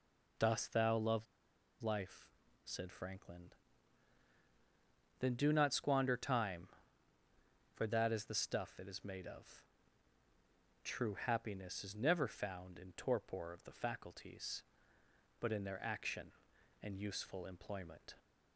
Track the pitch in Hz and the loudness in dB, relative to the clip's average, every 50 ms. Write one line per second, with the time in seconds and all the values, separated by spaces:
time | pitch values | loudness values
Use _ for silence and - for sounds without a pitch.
0 | _ _ _ _ _ _ _ _ 113 110 113 - - - - 117 113 113 113 113 | _ _ _ _ _ _ _ _ 6 6 6 2 -2 2 2 4 6 6 6 4
1 | 110 113 113 110 110 _ _ _ _ _ _ _ _ _ _ _ 113 110 107 104 | 4 4 2 2 0 _ _ _ _ _ _ _ _ _ _ _ 0 0 0 0
2 | 92 - - - - - _ _ _ - _ _ _ - - - 92 90 - - | -2 -4 -10 -18 -20 -20 _ _ _ -20 _ _ _ -8 -6 -6 -6 -6 -6 -8
3 | 95 92 95 92 - - 87 87 87 90 - _ _ _ _ _ _ _ _ _ | -8 -6 -6 -10 -10 -12 -12 -12 -14 -16 -18 _ _ _ _ _ _ _ _ _
4 | _ _ _ _ _ _ _ _ _ _ _ _ _ _ _ _ _ _ _ _ | _ _ _ _ _ _ _ _ _ _ _ _ _ _ _ _ _ _ _ _
5 | _ _ _ _ - 131 123 123 139 147 156 156 147 143 - - - 147 139 135 | _ _ _ _ 0 2 2 4 4 6 6 6 6 6 4 0 2 4 4 4
6 | 131 127 123 117 - - 131 120 110 101 90 85 90 - - - - _ _ _ | 6 4 2 2 2 2 4 4 4 2 -2 -4 -8 -14 -18 -20 -20 _ _ _
7 | _ _ _ _ _ _ _ - _ _ _ _ _ _ _ - 113 107 113 113 | _ _ _ _ _ _ _ -20 _ _ _ _ _ _ _ 0 0 4 4 4
8 | 113 113 113 107 - - 107 - - - - 107 95 - - - 95 98 92 - | 6 4 4 2 0 -2 -2 -2 0 0 0 0 0 -2 -8 -10 -10 -8 -8 -8
9 | - 98 95 95 87 - - - - - - - - _ _ _ _ _ _ _ | -6 -6 -6 -4 -6 -8 -10 -10 -14 -18 -20 -20 -20 _ _ _ _ _ _ _
10 | _ _ _ _ _ _ _ _ _ _ _ _ _ _ _ _ _ - - - | _ _ _ _ _ _ _ _ _ _ _ _ _ _ _ _ _ -8 -2 0
11 | 123 107 98 - - - 117 113 - 110 101 95 95 90 - - - 95 98 107 | 0 0 0 -2 0 2 0 2 0 -4 -6 -6 -6 -8 -8 -8 -8 -8 -4 2
12 | 117 151 180 175 143 110 - - 104 98 92 90 92 92 90 85 90 92 - - | 4 4 4 4 2 -2 0 -4 -4 -4 -4 -6 -8 -10 -10 -12 -12 -12 -12 -4
13 | - - 123 107 - - - 92 85 85 85 85 - - - - - 120 117 - | 0 2 2 2 0 -4 -6 -6 -4 -6 -8 -10 -12 -16 -8 -4 -4 -4 -4 -4
14 | - 107 - - - 95 95 95 - - - - - _ _ _ - _ _ - | -10 -12 -12 -12 -14 -12 -10 -8 -8 -6 -6 -8 -10 _ _ _ -20 _ _ -20
15 | _ _ _ _ _ _ _ _ - 113 107 104 98 98 98 - - 113 110 - | _ _ _ _ _ _ _ _ -2 0 0 0 -2 -4 -4 -4 -4 -4 -4 -2
16 | - - - 107 - 101 - - - _ _ - - _ _ _ - 107 98 95 | -4 -4 -4 -4 -8 -10 -16 -20 -20 _ _ -20 -20 _ _ _ -6 -6 -4 -2
17 | 104 104 98 - - - - 92 87 92 92 - - - 101 98 90 82 80 - | -2 -2 -2 -4 -6 -6 -6 -6 -6 -6 -8 -10 -6 -6 -4 -4 -4 -8 -12 -14
18 | _ - - - _ _ _ _ _ _ _ | _ -16 -18 -18 _ _ _ _ _ _ _